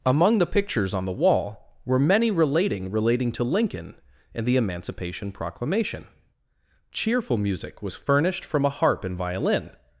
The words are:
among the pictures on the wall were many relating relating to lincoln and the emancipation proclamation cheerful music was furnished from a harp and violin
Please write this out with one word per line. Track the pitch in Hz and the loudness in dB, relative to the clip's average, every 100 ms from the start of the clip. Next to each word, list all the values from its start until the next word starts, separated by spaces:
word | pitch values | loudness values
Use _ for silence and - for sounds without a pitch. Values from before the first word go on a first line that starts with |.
among | 127 143 180 226 | 2 4 4 4
the | 170 | 2
pictures | 202 196 - 95 | 0 0 -2 0
on | 98 | 0
the | 95 | -2
wall | 95 180 110 90 107 - - | 0 2 2 -2 -10 -20 -14
were | - 127 | -2 2
many | 147 208 233 | 4 4 2
relating | 180 151 147 202 98 92 | 2 2 2 0 -2 -2
relating | 107 113 120 120 | 0 2 2 0
to | - | -2
lincoln | 123 190 233 85 82 - - - _ | 0 0 0 -4 -10 -16 -20 -20 _
and | 120 113 | -4 0
the | |
emancipation | 127 107 87 - - 90 87 101 | 2 0 -2 -6 -6 -8 -6 -8
proclamation | - 85 - 127 117 - 85 - _ _ _ _ _ _ _ _ | -6 -8 -6 -4 -2 -4 -8 -14 _ _ _ _ _ _ _ _
cheerful | - 220 240 226 113 | -4 0 -2 0 0
music | 101 92 78 - | 0 -2 -6 -8
was | 101 | -10
furnished | - - 143 170 180 | -6 2 2 2 -2
from | - 147 | -2 0
a | 139 | 0
harp | 135 156 104 | 2 2 2
and | 98 | -4
violin | 90 90 90 160 175 78 - _ _ | -4 -4 -2 0 -2 -4 -18 _ _